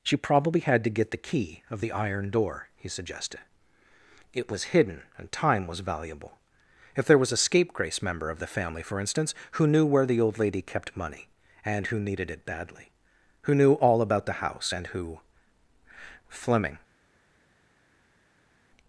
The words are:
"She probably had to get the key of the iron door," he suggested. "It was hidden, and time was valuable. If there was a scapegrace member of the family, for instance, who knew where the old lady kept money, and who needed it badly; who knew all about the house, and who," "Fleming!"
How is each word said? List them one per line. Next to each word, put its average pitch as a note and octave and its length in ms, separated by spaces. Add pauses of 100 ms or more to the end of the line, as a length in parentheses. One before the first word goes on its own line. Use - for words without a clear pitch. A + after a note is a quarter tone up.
"She - 140
probably D#3+ 440
had A#2+ 220
to A#2 60
get A2 220
the - 60
key F#2 520
of G#2+ 140
the A2+ 100
iron G2+ 380
door," F#2+ 480
he - 100
suggested. - 540 (880)
"It - 180
was G2 220
hidden, F#2+ 320 (140)
and F2+ 120
time A2 380
was F2 140
valuable. D#2+ 560 (580)
If C#3 100
there D3+ 120
was C3 160
a A#2 40
scapegrace E3+ 640
member E2 280
of D#2+ 100
the F2 80
family, E2 340
for G2 200
instance, D#3 320 (200)
who D#3+ 140
knew D#3 180
where C#3 200
the B2 160
old A2 160
lady G2+ 240
kept - 360
money, D#2+ 300 (380)
and G#2 220
who A2+ 120
needed G2 320
it D#2 140
badly; - 480 (480)
who C#3+ 120
knew C#3 200
all A#2+ 280
about G#2 240
the F#2+ 140
house, - 340
and F2 160
who," E2 320 (1080)
"Fleming!" G2+ 500 (2000)